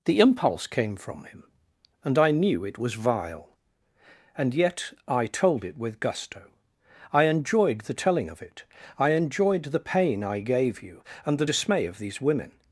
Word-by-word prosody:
The 165 - +2
impulse 250 +4 +5
came 110 -5 -2
from 95 - -13
him, - - -20 0.6
and 135 - -1
I 155 0 +7
knew 170 - +1
it 100 - -10
was 120 0 -3
vile, 110 -8 -3 0.9
and 130 -3 -1
yet 175 +3 0
I 120 -2 0
told 160 - +1
it 90 - -10
with 115 -2 -7
gusto. - - -6 0.6
I 145 +1 +7
enjoyed 155 - +2
the 105 - -7
telling 175 -7 0
of - - -17
it; - - -16 0.3
I 135 +2 +3
enjoyed 170 +4 +1
the 155 +3 -2
pain 180 - 0
I 100 0 -3
gave 125 +1 0
you, - - -18 0.2
and 150 0 +1
the 150 - +1
dismay 150 +7 +1
of 90 +4 -12
these 100 +3 -8
women. 145 +1 -1
140 Hz, 175 wpm, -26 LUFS, 110-165 Hz, 0.9 s, I